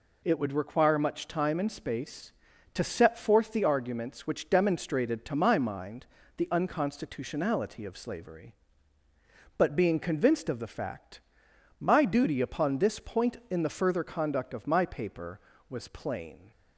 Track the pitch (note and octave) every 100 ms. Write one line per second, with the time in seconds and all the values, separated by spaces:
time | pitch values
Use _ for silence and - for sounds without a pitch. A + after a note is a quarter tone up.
0 | _ _ F3+ D#3 C#3+ C#3 C#3+ E3+ D#3 D3+
1 | D3+ - - D#3+ D3 D#3+ G#3+ - C#3+ A#2
2 | D3 - - _ _ _ _ - - -
3 | A#3 - - G#3+ A3 A3+ F3 C#3 B2 A#2
4 | A#2+ - - D3 - F#3 G3+ F3 - C3
5 | A#2+ A2+ - D3 G3 G3 A#2 G2 F#2 A#2+
6 | - _ - - F3 F3 F3+ - C#3+ -
7 | D3+ - C3 C#3+ G3 G3 G2+ - G2+ -
8 | - F2+ E2 D#2+ A#2 _ _ _ _ _
9 | _ _ _ - - - D3+ C#3+ F3 D#3+
10 | E3+ D#3 A#3 D#4+ - A#2+ A2 - G2+ -
11 | _ - _ _ _ _ _ _ D#3 B3+
12 | B3 A3 B3 C3+ B2+ - D3 C3+ G3+ -
13 | - A#3 A#3+ - - F3 D#3 - F#3 F3+
14 | D#3+ - D#3 C3+ B2 A#2 C#3+ E3 F3 -
15 | G#2 - E2+ F#2 _ _ _ B2 - -
16 | D3+ A2 E2 D2 F#2+ _ _